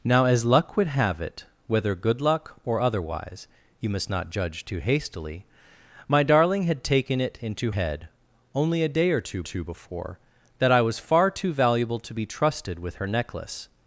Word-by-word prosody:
Now 125 +2 +5
as 125 -2 +4
luck 130 +8 +4
would 205 - +4
have 120 - 0
it - - -9 0.2
whether 110 -3 +1
good 115 +8 -1
luck 155 +1 0
or 115 -1 0
otherwise, 95 -10 -3 0.3
you 110 - -3
must 100 -2 -3
not 90 -5 -3
judge 85 -2 -5
too 90 - -6
hastily, 95 - -3 0.6
my 145 +1 +5
darling 165 +7 +5
had 165 -7 -1
taken 135 -1 +1
it 130 - -3
into 115 0 -4
head, 85 -6 -4 0.5
only 165 +4 +1
a 160 - +2
day 165 +4 +2
or 155 - +1
two 95 -3 -7
two 85 +2 -7
before, 85 0 -11 0.4
that 130 0 +4
I 125 -1 +8
was 115 0 0
far 170 +9 +4
too 190 -2 -3
valuable 120 -3 +2
to 115 - -12
be 110 -1 -4
trusted 105 - -2
with 90 0 -9
her 100 - -4
necklace. 120 +4 -5
120 Hz, 185 wpm, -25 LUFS, 95-145 Hz, 0.6 s, I